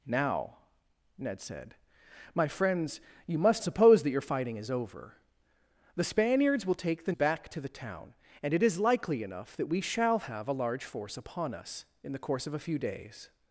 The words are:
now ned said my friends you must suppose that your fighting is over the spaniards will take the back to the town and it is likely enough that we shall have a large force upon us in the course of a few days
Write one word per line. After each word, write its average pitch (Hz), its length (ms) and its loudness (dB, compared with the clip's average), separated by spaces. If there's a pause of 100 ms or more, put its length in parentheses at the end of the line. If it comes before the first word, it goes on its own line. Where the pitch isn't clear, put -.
now 123 520 0 (600)
ned 110 240 -6
said 110 340 -12 (580)
my 160 140 2
friends 180 540 -2 (260)
you 170 100 -2
must 214 240 6
suppose 214 420 8
that 143 60 2
your 131 120 0
fighting 127 340 -2
is 107 140 -8
over 110 460 -6 (800)
the 170 80 0
spaniards 262 640 2
will 185 80 2
take 165 320 -2
the 185 80 0
back 156 360 0
to 156 120 -8
the 135 80 -8
town 104 460 -12 (260)
and 143 120 0
it 170 100 4
is 185 160 2
likely 202 440 0
enough 95 340 -10
that 135 100 -2
we 170 140 -2
shall 226 380 0
have 110 280 -6
a 139 60 -2
large 127 320 -4
force 104 320 -10
upon 156 360 -8
us - 320 -14 (180)
in 143 100 -8
the 135 60 -8
course 135 280 -4
of 147 60 -8
a 147 60 -8
few 156 200 -6
days 107 520 -8 (200)